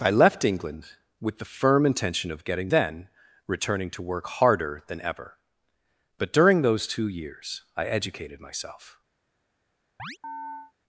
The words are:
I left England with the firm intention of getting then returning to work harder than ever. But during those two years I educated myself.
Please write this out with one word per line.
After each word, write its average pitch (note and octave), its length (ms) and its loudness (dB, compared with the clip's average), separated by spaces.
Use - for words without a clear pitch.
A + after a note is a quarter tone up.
I G#2 60 4
left B2+ 340 6
England E2 420 -2
with G#2+ 160 -4
the G#2+ 80 -10
firm C#3 400 4
intention F#2+ 460 0
of D#2 120 -10
getting F#2 280 -2
then F2+ 380 0
returning F#2+ 440 -2
to - 120 -12
work F2 240 -6
harder E2 600 2
than E2+ 160 -8
ever. - 340 -8
But G2 160 -4
during F3 300 6
those A2+ 240 2
two A2 220 -4
years D#2+ 520 -10
I E2+ 80 -4
educated F#2 560 -6
myself. - 560 -16